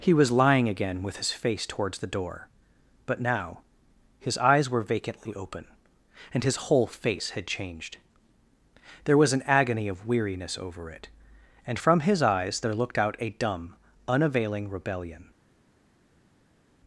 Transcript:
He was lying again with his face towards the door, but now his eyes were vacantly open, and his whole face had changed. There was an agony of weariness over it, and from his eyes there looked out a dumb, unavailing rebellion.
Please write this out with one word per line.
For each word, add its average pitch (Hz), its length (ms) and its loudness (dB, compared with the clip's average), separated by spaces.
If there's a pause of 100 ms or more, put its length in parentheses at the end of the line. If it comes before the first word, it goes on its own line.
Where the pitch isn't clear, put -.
He 180 140 6
was 143 160 6
lying 127 360 6
again 95 360 -4
with 98 140 -6
his - 140 -4
face - 360 -4
towards 98 320 -6
the 107 80 -8
door, 92 420 -8 (560)
but 123 160 -4
now 110 400 -4 (580)
his - 200 -4
eyes 135 280 6
were 123 140 0
vacantly 110 540 -6
open, 92 320 -12 (680)
and 120 100 0
his 135 120 2
whole 123 320 2
face - 440 -6
had 98 140 -8
changed. 87 520 -10 (1040)
There 147 140 6
was 147 140 6
an 131 120 -2
agony 123 440 2
of 98 200 -8
weariness 101 500 -2
over 85 320 -12
it, - 200 -18 (580)
and 120 100 -4
from 165 240 4
his 165 240 2
eyes 98 380 0
there 110 140 -2
looked 120 220 -2
out 107 220 0
a 113 120 -4
dumb, 90 440 -6 (320)
unavailing 120 600 0
rebellion. 90 560 -8 (1600)